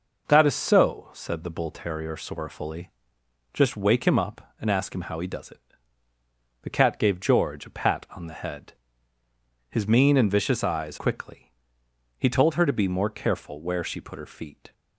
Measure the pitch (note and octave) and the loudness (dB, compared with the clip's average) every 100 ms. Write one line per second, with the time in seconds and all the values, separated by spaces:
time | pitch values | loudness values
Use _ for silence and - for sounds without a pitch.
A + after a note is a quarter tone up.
0 | _ _ - D3 D3 - - G3+ G#2 - | _ _ 4 4 4 0 4 4 4 0
1 | - - - E2+ E2+ E2 E2 - F2 D#2 | -16 -16 -6 -6 -4 -4 -6 -6 -6 -6
2 | D#2+ D#2+ - D#2+ D#2 - D#2 D#2+ F2 _ | -6 -8 -8 -8 -8 -8 -8 -8 -12 _
3 | _ _ _ _ _ - C3+ G#2+ G2+ B2 | _ _ _ _ _ 0 0 2 2 2
4 | - B2 F#2 - - _ A2 F#2+ - - | 2 2 0 -8 -20 _ -2 -2 -2 -8
5 | - E2 F#2 F#2 - - _ _ _ _ | -6 -6 -6 -8 -12 -20 _ _ _ _
6 | _ _ _ _ _ _ A2+ - C3 - | _ _ _ _ _ _ -8 2 2 4
7 | G#2+ F2+ - A#2+ D#2+ D2+ - - A2 E2+ | 0 2 4 4 4 -4 -12 -2 -2 -2
8 | - - E2 - E2+ C#2+ - _ _ _ | -8 -12 -10 -8 -8 -8 -16 _ _ _
9 | _ _ _ _ _ _ _ A#2+ G2+ A#2+ | _ _ _ _ _ _ _ -4 2 4
10 | C#3 C#3+ G#2+ G2+ - A#2 F#2+ D#2+ D#2 - | 6 4 4 2 0 -2 -2 -2 -6 -4
11 | - - - - _ _ _ _ _ _ | -4 -4 -14 -18 _ _ _ _ _ _
12 | _ _ B2+ C3 D#3 D#3 E3 A2+ F#2+ F2+ | _ _ 0 4 2 4 0 2 0 0
13 | G#2 - A#2 F#2 - D2+ E2+ F2+ E2 E2 | -2 -2 -2 -2 -6 -8 -4 -4 -4 -8
14 | - D#2 D2+ - D#2 - - _ _ | -10 -12 -12 -12 -14 -14 -20 _ _